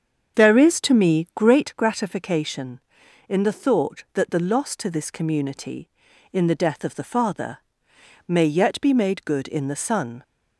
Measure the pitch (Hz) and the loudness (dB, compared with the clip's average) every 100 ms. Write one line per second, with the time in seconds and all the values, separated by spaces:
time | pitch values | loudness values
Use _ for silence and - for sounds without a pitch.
0 | _ _ _ - 214 226 320 - - 240 | _ _ _ 4 6 8 6 4 2 4
1 | 180 160 165 - 220 269 - - 220 - | 4 2 -2 0 4 4 0 -4 -4 -2
2 | 202 202 - 165 151 - 131 123 _ _ | -8 -8 -4 -4 -4 -10 -12 -14 _ _
3 | _ _ _ 196 208 202 277 202 139 - | _ _ _ 0 0 -2 0 0 0 -8
4 | - - - 175 175 240 285 - 208 165 | -8 -4 -2 -2 0 -2 -4 -8 -6 -6
5 | - - 160 147 139 135 - 131 156 _ | -8 -8 -4 -2 -4 -8 -12 -14 -16 _
6 | _ _ _ 190 170 160 170 135 156 - | _ _ _ -2 0 0 -2 -2 -8 -8
7 | - 240 226 165 117 127 _ _ _ _ | -4 -2 -2 -4 -10 -12 _ _ _ _
8 | - _ - 175 160 151 247 - 285 262 | -20 _ -2 2 2 2 0 0 0 2
9 | 190 190 - 143 135 151 139 143 - 220 | 0 -4 -4 -4 -4 -6 -4 -6 -4 -4
10 | 123 120 _ _ _ | -4 -12 _ _ _